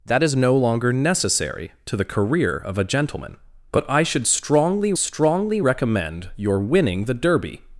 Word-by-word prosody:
That - - +2
is 155 -4 +2
no 130 0 +3
longer 120 -1 +1
necessary 135 - 0
to - - -5
the - - -2
career 150 +12 -1
of 100 0 -9
a 100 - +1
gentleman. 100 - -4 0.3
But - - -1
I 145 +3 +3
should 140 -8 -1
strongly 180 +8 +2
strongly 190 +10 0
recommend 100 - -2
your 100 -1 -1
winning 105 - +1
the 130 - -2
Derby." 160 +5 -1
130 Hz, 160 wpm, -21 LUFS, 105-160 Hz, 0.3 s, no